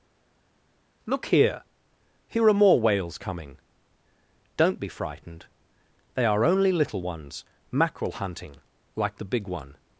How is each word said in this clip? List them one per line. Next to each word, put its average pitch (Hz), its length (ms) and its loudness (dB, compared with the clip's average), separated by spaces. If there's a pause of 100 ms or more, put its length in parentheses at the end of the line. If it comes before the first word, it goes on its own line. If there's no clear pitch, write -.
(1040)
Look 254 220 -4
here! 117 380 4 (640)
Here 226 200 2
are 208 140 4
more 180 180 8
whales 101 380 0
coming. 80 400 -8 (1000)
Don't 180 220 2
be 104 100 -6
frightened. 82 580 -10 (680)
They 123 120 0
are 107 180 2
only 190 280 2
little 139 300 -2
ones, 82 420 -8 (300)
mackerel 131 400 -2
hunting, 90 440 -8 (400)
like 104 200 -2
the 110 80 -8
big 98 240 -4
one. 71 280 -8 (220)